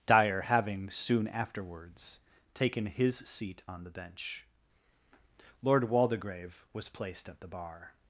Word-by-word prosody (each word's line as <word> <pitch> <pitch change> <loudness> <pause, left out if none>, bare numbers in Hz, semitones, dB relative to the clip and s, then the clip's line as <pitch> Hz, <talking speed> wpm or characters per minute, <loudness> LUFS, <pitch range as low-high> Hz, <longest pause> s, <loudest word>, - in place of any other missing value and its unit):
Dyer 105 -4 +8
having, 105 -4 +2
soon 110 +2 +2
afterwards, 90 -7 -7 0.3
taken 120 -4 0
his 125 +5 +2
seat 95 -5 -6
on 90 -1 -11
the 90 - -14
bench. 90 0 -8 1.2
Lord 135 -2 +5
Waldegrave 100 -8 +1
was - - -6
placed - - -8
at - - -16
the - - -14
bar. 85 -2 -12
105 Hz, 125 wpm, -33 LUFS, 90-120 Hz, 1.2 s, Dyer